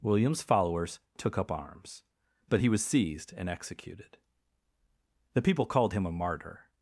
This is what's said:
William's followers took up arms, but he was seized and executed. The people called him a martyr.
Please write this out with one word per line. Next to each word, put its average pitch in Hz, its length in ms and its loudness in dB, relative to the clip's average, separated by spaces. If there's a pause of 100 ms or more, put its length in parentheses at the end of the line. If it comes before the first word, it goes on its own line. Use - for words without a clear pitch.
William's 110 400 2
followers 85 580 0 (180)
took - 200 -2
up 92 140 -2
arms, 73 520 -12 (460)
but 110 120 2
he 123 100 4
was 107 140 2
seized 82 520 -2
and 90 140 -6
executed. 90 680 -12 (1160)
The 123 80 2
people 156 240 2
called 113 280 2
him 98 140 0
a 85 60 -4
martyr. 85 580 -6 (120)